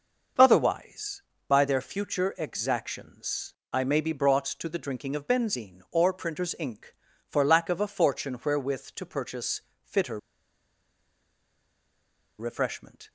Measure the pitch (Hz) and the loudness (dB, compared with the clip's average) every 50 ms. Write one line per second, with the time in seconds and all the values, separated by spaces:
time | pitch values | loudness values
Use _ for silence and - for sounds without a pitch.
0 | _ _ _ _ _ _ _ - 254 247 226 160 127 110 - - - - - - | _ _ _ _ _ _ _ 6 8 8 8 6 6 2 0 0 -10 -20 -14 -12
1 | - - - - _ _ _ _ _ _ 139 139 143 131 139 131 - - - 196 | -10 -10 -12 -12 _ _ _ _ _ _ 4 4 4 4 2 0 -2 -4 -6 -6
2 | 208 - - 185 185 190 - - 160 127 - - 107 127 127 113 - - - - | -6 -4 -2 -2 -2 -2 -2 -4 -8 -8 -6 -6 -2 -2 -2 -2 -4 -8 -12 -12
3 | - - - 107 - - - - - - _ _ _ _ - 131 131 131 147 156 | -12 -18 -20 -12 -10 -10 -8 -8 -10 -14 _ _ _ _ -2 -2 0 2 0 0
4 | 151 160 151 131 143 139 135 139 139 - - _ - 160 151 165 131 143 131 123 | 0 -2 -2 2 4 4 4 4 0 -4 -10 _ -8 -6 -6 -6 -6 -6 -6 -6
5 | - 135 139 147 139 - 247 254 240 214 - 127 107 95 90 92 - _ - 165 | -6 -6 -6 -6 -2 0 0 0 0 -2 -4 -6 -8 -10 -16 -20 -20 _ 2 2
6 | 170 190 180 - - 170 156 165 180 170 - - 160 131 107 - - - _ _ | 2 2 2 -2 -6 -6 -4 -2 -4 -4 -4 -4 -6 -6 -6 -8 -16 -20 _ _
7 | _ _ _ _ _ _ - 147 139 143 160 170 165 - 175 165 208 202 - - | _ _ _ _ _ _ 0 2 4 4 4 4 4 0 -2 -2 -2 -6 0 2
8 | 175 143 127 - - 139 127 117 - 147 147 147 127 135 135 127 - - _ - | 2 2 2 0 -6 -6 -8 -4 -2 -2 -2 0 -2 -4 -4 -6 -8 -16 _ -12
9 | 180 - - 147 127 - - 123 113 - - - _ _ _ _ _ _ - 202 | -14 -6 -6 -6 -6 -4 -8 -8 -6 -6 -8 -8 _ _ _ _ _ _ -2 -2
10 | - - 117 107 _ _ _ _ _ _ _ _ _ _ _ _ _ _ _ _ | -2 0 -6 -8 _ _ _ _ _ _ _ _ _ _ _ _ _ _ _ _
11 | _ _ _ _ _ _ _ _ _ _ _ _ _ _ _ _ _ _ _ _ | _ _ _ _ _ _ _ _ _ _ _ _ _ _ _ _ _ _ _ _
12 | _ _ _ _ _ _ _ - 113 117 - - 135 123 - - - - - _ | _ _ _ _ _ _ _ -8 -8 -8 -2 -2 -2 -2 -2 -10 -14 -20 -20 _
13 | - - | -20 -20